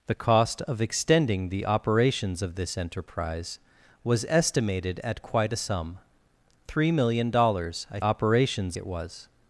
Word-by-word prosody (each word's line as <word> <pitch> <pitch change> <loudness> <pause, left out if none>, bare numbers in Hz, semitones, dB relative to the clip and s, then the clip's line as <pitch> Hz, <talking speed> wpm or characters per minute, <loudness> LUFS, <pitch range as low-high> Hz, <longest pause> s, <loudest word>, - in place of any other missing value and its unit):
The - - -1
cost 115 0 +3
of 130 -7 -5
extending 115 - +2
the 95 +3 -4
operations 110 -3 +2
of 90 -4 -5
this 90 -2 -5
enterprise 85 -1 -7 0.4
was 120 0 +1
estimated 110 - +1
at 110 -2 -5
quite 115 0 -1
a - - -3
sum 90 -4 -4 0.7
three 155 +1 +1
million 120 -6 +1
dollars, 95 -8 +1
I 100 - -8
operations 110 -2 +1
it - - -9
was. 90 -3 -9
110 Hz, 140 wpm, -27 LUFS, 95-120 Hz, 0.7 s, cost